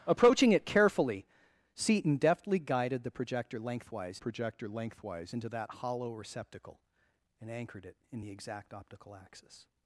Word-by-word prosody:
Approaching 240 Hz, +7 st, +8 dB
it 170 Hz, -6 st, +4 dB
carefully, 170 Hz, -, +4 dB, 0.5 s
Seaton 180 Hz, -10 st, +2 dB
deftly 175 Hz, +6 st, +2 dB
guided 130 Hz, -4 st, -2 dB
the -, -, -7 dB
projector 125 Hz, -1 st, -6 dB
lengthwise 110 Hz, -5 st, -8 dB
projector 115 Hz, 0 st, -7 dB
lengthwise 105 Hz, -5 st, -9 dB
into 120 Hz, -1 st, -6 dB
that 115 Hz, -2 st, -7 dB
hollow 125 Hz, -1 st, -6 dB
receptacle 105 Hz, -3 st, -13 dB, 0.6 s
and 110 Hz, -, -15 dB
anchored 115 Hz, -5 st, -11 dB
it 90 Hz, -, -18 dB, 0.2 s
in 115 Hz, -4 st, -10 dB
the 105 Hz, -1 st, -12 dB
exact 105 Hz, +1 st, -12 dB
optical 100 Hz, 0 st, -18 dB
axis. 95 Hz, -1 st, -21 dB
120 Hz, 140 wpm, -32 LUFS, 105-135 Hz, 0.6 s, Approaching